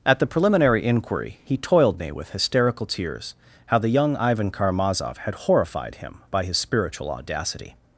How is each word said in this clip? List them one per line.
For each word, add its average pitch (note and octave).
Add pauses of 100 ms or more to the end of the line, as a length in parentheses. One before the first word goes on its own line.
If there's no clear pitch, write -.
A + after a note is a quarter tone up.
At C3+
the -
preliminary E3
inquiry, G#2
he C3+
toiled C3
me D#2+
with D2
hysterical A#2+
tears D2+ (320)
how A#2+
the A2
young C#3+
Ivan A2
Karamazov F#2
had -
horrified E2
him - (120)
by F#2+
his F2
spiritual E2
audacity. C#2+ (180)